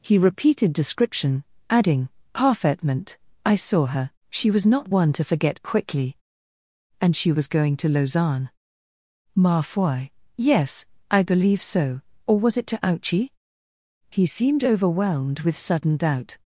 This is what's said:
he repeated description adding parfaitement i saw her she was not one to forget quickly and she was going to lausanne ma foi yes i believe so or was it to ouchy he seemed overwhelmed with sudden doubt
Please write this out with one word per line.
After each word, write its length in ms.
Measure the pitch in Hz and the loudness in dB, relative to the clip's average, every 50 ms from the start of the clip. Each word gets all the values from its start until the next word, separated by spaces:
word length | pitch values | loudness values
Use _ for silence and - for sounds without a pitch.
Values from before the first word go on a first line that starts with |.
he 160 | _ - 214 | _ 2 4
repeated 560 | 190 175 190 185 - - 302 294 - 233 170 147 | 4 4 2 0 2 0 0 2 2 0 0 2
description 680 | 170 147 - - - 240 - - - - 139 135 135 - _ - - _ _ | 0 0 -2 0 0 -2 -2 0 -2 -2 -2 -2 -2 -6 _ -20 -20 _ _
adding 400 | 226 240 214 185 147 131 127 - _ - _ _ _ | 0 2 2 2 2 0 -2 -6 _ -20 _ _ _
parfaitement 840 | - 254 277 233 - - 151 139 - - 143 131 135 - - - _ _ - - _ _ | 0 0 0 0 2 0 -2 -2 0 -2 -4 -4 -4 -6 -10 -18 _ _ -20 -20 _ _
i 100 | 214 208 | 0 2
saw 300 | 190 - - 214 170 143 | 2 2 2 2 0 0
her 260 | 127 135 135 131 135 _ _ _ _ | 0 -2 -6 -6 -6 _ _ _ _
she 220 | - - - 220 | -6 0 0 2
was 140 | 196 214 190 | 2 4 4
not 240 | 214 240 277 285 | 4 2 2 0
one 260 | 190 202 190 175 151 143 | 0 0 2 2 2 2
to 100 | - 151 | 0 -2
forget 380 | - 170 147 - 147 - - | -2 -2 0 0 -2 -2 -6
quickly 560 | - - - 214 - - - 143 131 131 - _ _ _ _ _ _ _ _ _ _ _ _ _ _ _ _ _ | -10 -4 -4 -4 -2 -2 -4 -4 -4 -4 -8 _ _ _ _ _ _ _ _ _ _ _ _ _ _ _ _ _
and 160 | 196 175 160 | 0 0 2
she 160 | - - 175 | 2 0 0
was 160 | 147 151 147 | 0 0 -2
going 300 | - - 156 151 147 143 | -2 0 0 0 0 -2
to 120 | 139 - 160 | -2 -2 0
lausanne 600 | 143 147 139 135 - 170 170 160 139 131 131 127 _ _ _ _ _ _ _ _ _ _ _ _ _ _ _ _ _ | 0 0 0 0 0 0 0 0 -2 -4 -6 -8 _ _ _ _ _ _ _ _ _ _ _ _ _ _ _ _ _
ma 260 | 190 180 180 170 165 | 2 2 2 2 0
foi 480 | 147 - - 202 190 160 131 127 131 - _ - - _ _ | -2 -4 -4 -2 -2 -2 -2 -4 -6 -10 _ -20 -20 _ _
yes 500 | - 233 285 285 196 139 131 - - - _ - - _ _ | -4 0 2 2 2 2 0 -4 -6 -8 _ -20 -20 _ _
i 100 | - 196 | 0 0
believe 400 | 185 185 185 185 185 202 202 190 | 2 2 2 2 2 2 2 0
so 400 | - - - 185 147 135 127 135 _ - - - _ | -2 -2 -2 0 -2 -2 -4 -8 _ -18 -20 -10 _
or 140 | - 220 208 | 0 0 2
was 180 | 208 240 220 | 2 0 0
it 80 | 247 226 | -2 -4
to 120 | - 226 - | -4 -6 -4
ouchy 500 | - 185 170 - - - 175 185 247 277 _ _ _ _ _ _ _ _ _ _ _ _ _ _ _ _ | -2 -2 -2 -2 -2 -2 -2 -2 -2 -4 _ _ _ _ _ _ _ _ _ _ _ _ _ _ _ _
he 160 | - 196 185 | 0 0 0
seemed 380 | 160 - - 240 269 294 294 262 | 2 2 0 0 0 0 0 2
overwhelmed 800 | 254 226 190 196 180 165 180 202 196 165 139 135 139 139 - | 0 0 2 0 0 0 0 -2 -2 -2 -2 -2 -4 -4 -2
with 140 | 151 165 156 | -2 -2 -2
sudden 420 | - - - 180 156 - 156 156 | 0 0 0 -2 0 2 0 0
doubt 420 | 143 170 156 143 127 123 - - _ _ _ _ | 2 0 0 0 -2 -4 -10 -16 _ _ _ _